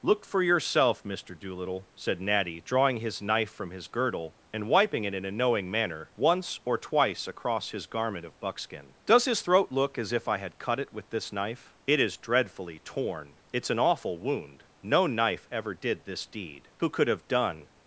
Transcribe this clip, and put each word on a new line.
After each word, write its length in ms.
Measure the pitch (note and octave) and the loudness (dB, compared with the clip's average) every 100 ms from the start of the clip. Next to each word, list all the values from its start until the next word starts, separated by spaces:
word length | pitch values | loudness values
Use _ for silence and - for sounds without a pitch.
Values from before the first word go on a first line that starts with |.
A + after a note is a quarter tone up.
"Look 220 | C#3 G#3 | 4 2
for 160 | - F#3+ | 2 0
yourself, 640 | F3+ F3 - D#3 C3 G#2+ | 4 4 4 6 6 4
Mister 300 | G2+ G2 - | -4 -6 -8
Doolittle," 520 | F2 G2 F2+ F#2 F#2 F#2+ | -10 -8 -6 -4 -4 -8
said 260 | - - F#2 | -6 -2 0
Natty, 400 | F#2+ G#2 F2+ E2 | 2 2 2 -6
drawing 380 | - B2+ C3+ A#2+ | 0 4 4 2
his 240 | A2+ - | -4 -4
knife 300 | G#2 A2 G#2+ | 0 2 0
from 180 | - F#2 | -4 -8
his 180 | F#2 - | -8 -6
girdle, 480 | A#2 B2+ F#2 E2 - _ | -2 0 -2 -6 -10 _
and 160 | G#2+ G#2+ | -6 2
wiping 360 | E3+ G#3 B2+ | 4 4 0
it 100 | G#2 | -2
in 120 | F#2+ | -4
a 60 | G2 | -4
knowing 380 | G#2 B2+ A2+ F2+ | 0 2 2 0
manner, 420 | G#2+ G#2 D#2 D#2 - | -2 -2 -4 -12 0
once 420 | C#3+ F3+ F3+ - | 2 2 -2 -8
or 140 | - A#2 | -2 -4
twice 500 | - D3+ A#2+ F2+ - | 0 2 2 0 -8
across 440 | - B2 A2+ - | -6 -2 -2 -4
his 140 | G#2 F2+ | -8 -6
garment 400 | A2+ A2+ F#2 E2 | -2 -2 -4 -10
of 140 | _ | _
buckskin; 560 | G2 - - D2 C#2 _ - | -6 -6 -12 -12 -16 _ 4
"does 200 | A#3+ C4 | 4 6
his 160 | A#3 | -2
throat 320 | - F3+ - | 4 4 4
look 260 | C3 C3+ - | 0 0 -2
as 140 | G#2 | -2
if 160 | A#2 - | -2 0
I 100 | G2+ | -2
had 220 | F#2+ - | -4 -6
cut 200 | - A#2+ | -4 -2
it 140 | C#3 | -4
with 160 | A2 - | -10 -4
this 220 | A2+ - | -6 -4
knife?" 440 | G2+ G#2 A#2+ - - - | -4 -4 -6 -14 -8 0
"It 120 | D3 | 2
is 160 | A2 - | 2 -2
dreadfully 600 | - B2 G#2+ - F2+ D#2+ | 2 2 2 -6 -10 -10
torn! 640 | - - A#2+ E2 D2 - _ | -8 -4 -4 -4 -10 -20 _
it's 200 | B2 - | -6 -2
an 80 | A#2 | 2
awful 400 | D3 D#3+ G2 F2 | 2 2 -2 -4
wound 460 | A2 C3 C#2+ C#2 - _ | -4 -4 -6 -18 -20 _
no 240 | G2+ D3+ F3+ | 0 2 2
knife 400 | A2+ A2+ F#2 - | 0 0 -2 -6
ever 240 | A#2 G#2 | -8 -6
did 320 | F#2 B2 F#2 G2 | -6 -4 -4 -6
this 220 | F2+ - | -10 -10
deed. 420 | A2 E2+ C#2+ - _ | -12 -12 -14 -20 _
Who 120 | E3 | -4
could 180 | - C3 | 0 0
have 200 | G2+ - | 0 0
done 400 | B2 A2 D#2+ D2+ _ | 0 0 -4 -14 _